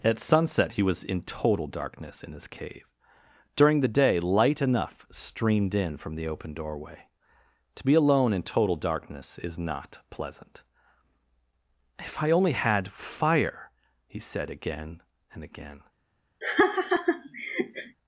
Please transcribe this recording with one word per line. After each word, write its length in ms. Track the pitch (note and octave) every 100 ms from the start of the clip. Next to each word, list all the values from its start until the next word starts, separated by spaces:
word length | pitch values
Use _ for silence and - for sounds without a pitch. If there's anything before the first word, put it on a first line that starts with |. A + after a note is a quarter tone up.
At 160 | A2+ A2
sunset 540 | - D#3+ E3 - F2
he 100 | -
was 200 | G2 F2
in 180 | - F#2
total 460 | - - B2 G2 D2+
darkness 560 | D#2 C#2 - D2+ -
in 100 | -
his 140 | D2+ -
cave. 440 | - D2+ - _ _ _ _ _ _ _
During 260 | - D3 D3+
the 60 | C3
day 320 | A2 C3+ F2+
light 420 | F2 G2+ B2 D3
enough 440 | C3 A#2+ D2+ - -
streamed 640 | - - - A2+ G#2+ G2
in 200 | G2+ F2 D2
from 180 | -
the 120 | D#2+ D#2+
open 260 | D#2 D#2+
doorway. 560 | D2+ D#2 D2+ D#2 - - _ _ _ _ _ _
To 80 | -
be 100 | C3
alone 400 | D#3 D3 C#3 B2
in 80 | F#2+
total 340 | - - G2+
darkness 600 | E2 F2 D#2+ - D2 - -
is 200 | F2 E2
not 400 | E2+ C#2+ - - _
pleasant. 540 | - C#2+ - - - _ _ _ _ _ _ _ _ _ _ _ _ _ -
"If 220 | - -
I 100 | D#3
only 220 | E3+ F#3+
had 380 | C3+ A#2 G#2 G2
fire!" 800 | - - - D#3 D#3+ G#2 - - _ _ _ _
he 120 | -
said 300 | - F#2 D2
again 540 | C#2+ E2+ D2+ D#2 E2 _ _ _
and 100 | -
again. 400 | D2+ - D2 C#2+ _ _ _ _ _ _ - - G4+ F#4+ - F#4 - - - - - - - - - _